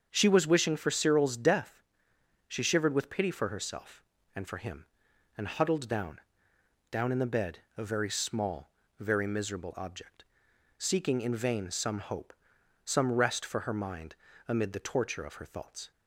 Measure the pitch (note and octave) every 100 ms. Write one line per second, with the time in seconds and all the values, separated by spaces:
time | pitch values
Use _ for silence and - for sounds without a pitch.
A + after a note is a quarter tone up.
0 | _ - G#3 F#3+ D#3 E3+ - D3+ D3+ -
1 | D#3+ D3+ C#3+ A#2 C3 F#3 - - _ _
2 | _ _ _ _ _ - A#2+ E3+ D#3 C#3
3 | - - F#3+ - G2+ G2 - - - -
4 | _ _ _ - F#2+ F#2 - D2 - _
5 | _ _ _ - G2+ - D#3+ D#3+ A#2+ A2
6 | F2 D2 _ _ _ _ _ _ _ A2+
7 | B2 B2+ B2+ A#2 F#2 - _ - G#2+ G#2+
8 | G#2 - - A2+ G#2 D#2 - _ _ _
9 | G#2 G#2 G2+ G#2 G#2 G2 F2+ - F#2 F2
10 | - - - _ _ _ _ _ - F#3+
11 | F3+ B2+ A#2 A#2 B2 A2+ F#2 - A2+ G#2+
12 | - F#2 - - _ _ _ _ - -
13 | C3 A#2+ A#2+ - - A2+ A2 G#2+ G2 F2
14 | D#2+ - - - - A#2 G2+ G2 - C3
15 | A#2 - D#2 - - E2+ - - - _